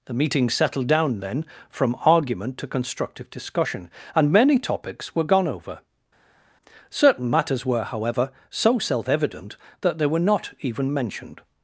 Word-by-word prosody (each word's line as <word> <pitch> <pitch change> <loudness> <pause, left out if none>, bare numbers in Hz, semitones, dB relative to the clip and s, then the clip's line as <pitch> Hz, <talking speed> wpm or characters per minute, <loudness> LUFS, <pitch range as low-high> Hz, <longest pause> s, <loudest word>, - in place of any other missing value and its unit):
The 125 - -9
meeting 135 -2 +1
settled 135 -1 +1
down, 155 -7 +2
then, 115 +11 -5 0.2
from 130 -5 -1
argument 130 - +3
to 145 - -7
constructive 130 -1 -5
discussion, 85 -1 -4 0.2
and 150 -2 +4
many 260 - +7
topics 255 - -6
were 165 - +2
gone 185 +3 +3
over. - - -8 1.1
Certain 245 - +4
matters 130 0 +1
were, 120 -3 0
however, 120 +4 -2 0.2
so 230 +2 +3
self 125 - -2
evident - - -2 0.2
that - - 0
they 150 - +2
were 165 +4 +1
not 210 -2 +1
even 135 +1 -3
mentioned. 125 -8 -5
140 Hz, 150 wpm, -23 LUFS, 125-160 Hz, 1.1 s, many